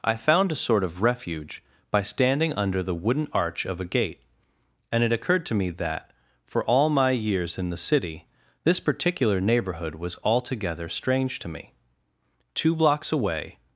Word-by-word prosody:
I 115 - +2
found 160 +11 +4
a 155 - -1
sort 110 -4 +3
of 90 +2 -4
refuge 85 -11 -2 0.3
by 105 - +4
standing 135 +9 +2
under 95 -2 0
the 90 -1 -3
wooden 125 - 0
arch 85 -1 -1
of 95 -2 -4
a 95 - -4
gate, 85 - -1 0.7
and 115 0 +3
it 115 0 +3
occurred 175 +9 +1
to - - -3
me 95 -4 +1
that, 80 -2 -5 0.3
for - - -2
all 135 +6 +4
my 135 -3 +4
years 95 -8 -1
in 90 -1 -2
the 85 - -5
city, 90 - 0 0.4
this 175 +3 +4
particular 130 - +1
neighborhood 95 -7 0
was 85 +2 -6
altogether 110 -8 -1
strange 130 +7 0
to - - -9
me. 80 -1 -11 0.8
Two 160 +1 +3
blocks 155 -2 +2
away 85 - -2
110 Hz, 170 wpm, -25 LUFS, 90-130 Hz, 0.8 s, found